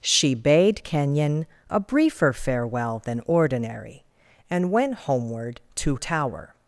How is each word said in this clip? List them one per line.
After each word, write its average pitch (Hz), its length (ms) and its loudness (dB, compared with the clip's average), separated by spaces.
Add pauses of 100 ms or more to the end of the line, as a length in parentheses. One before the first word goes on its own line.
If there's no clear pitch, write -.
She - 300 2
bade 156 500 4
Kenyon 147 600 0 (240)
a 208 100 0
briefer 262 540 2
farewell 120 720 -2
than 120 220 -4
ordinary, 127 760 0 (460)
and 180 220 0
went 254 340 0
homeward 117 560 -4 (140)
to 143 220 -2
tower. 135 580 -6 (140)